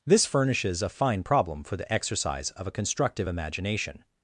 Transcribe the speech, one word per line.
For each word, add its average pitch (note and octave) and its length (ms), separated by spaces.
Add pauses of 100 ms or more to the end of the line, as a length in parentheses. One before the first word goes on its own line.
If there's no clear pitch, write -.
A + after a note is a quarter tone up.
This G#3 200
furnishes A#2+ 560
a G2 80
fine A2+ 320
problem F2+ 420
for F#2+ 140
the - 160
exercise D2 580
of F#2+ 140
a G2 60
constructive G#2 580
imagination. F2 760 (180)